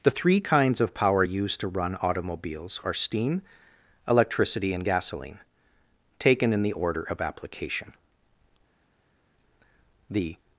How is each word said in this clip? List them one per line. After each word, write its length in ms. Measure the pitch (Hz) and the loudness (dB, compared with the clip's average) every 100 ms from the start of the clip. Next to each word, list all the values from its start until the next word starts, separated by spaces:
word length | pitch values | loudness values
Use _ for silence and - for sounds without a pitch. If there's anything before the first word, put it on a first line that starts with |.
The 80 | 139 | 4
three 280 | - 175 196 | 4 4 4
kinds 420 | - 151 131 123 | 4 2 4 2
of 140 | 113 | 0
power 280 | - 101 98 | 2 4 4
used 380 | 90 98 101 - | 2 0 -2 -2
to 80 | 98 | -4
run 300 | 92 90 95 | -4 -4 -2
automobiles 760 | 90 90 87 82 82 78 90 - | -2 -2 -4 -8 -8 -10 -8 -6
are 100 | 92 | -4
steam, 480 | 85 - 110 120 180 - - _ _ _ _ - | -4 -2 -2 0 -2 -6 -20 _ _ _ _ 2
electricity, 640 | 120 113 - 101 - 95 | 4 4 2 0 0 -2
and 140 | 90 | -2
gasoline, 560 | 90 90 - 73 67 - _ _ _ _ _ _ _ _ | -2 -2 -2 -8 -12 -16 _ _ _ _ _ _ _ _
taken 320 | 131 131 117 | 4 4 2
in 120 | 107 | 2
the 100 | 104 | 0
order 300 | 82 87 80 | -2 -4 -4
of 180 | - 87 | -6 -6
application. 720 | 80 - - - 78 - - - _ _ _ _ _ _ _ _ _ _ _ _ _ _ _ _ _ _ _ _ _ | -6 -8 -16 -10 -8 -8 -10 -20 _ _ _ _ _ _ _ _ _ _ _ _ _ _ _ _ _ _ _ _ _
The 300 | 101 85 80 _ | -4 -4 -8 _